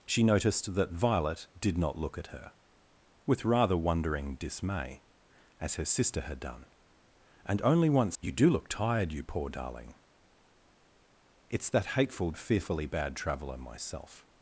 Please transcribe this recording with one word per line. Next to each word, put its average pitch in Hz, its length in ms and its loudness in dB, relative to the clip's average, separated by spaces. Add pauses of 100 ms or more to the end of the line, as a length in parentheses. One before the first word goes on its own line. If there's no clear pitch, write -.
She - 180 4
noticed 104 520 4
that 92 160 0
Violet 85 560 0 (120)
did 90 180 2
not 80 200 0
look 78 200 -4
at 85 100 -10
her - 240 -14 (760)
with 131 200 2
rather 113 320 4
wondering 80 580 0
dismay, 71 680 -6 (560)
as 85 160 -4
her 78 100 -4
sister - 360 -2
had 69 180 -8
done, 62 260 -10 (800)
and 98 160 0
only 160 280 4
once: 127 300 4
"You 85 120 -4
do 131 180 6
look 113 180 0
tired, 107 440 0
you 73 100 -6
poor 71 280 -4
darling! 62 440 -10 (1500)
It's - 220 -4
that 101 260 2
hateful 95 360 0
a 80 40 -8
fearfully 85 520 0
bad 73 300 -4
traveller 71 400 -4
myself. - 680 -14 (160)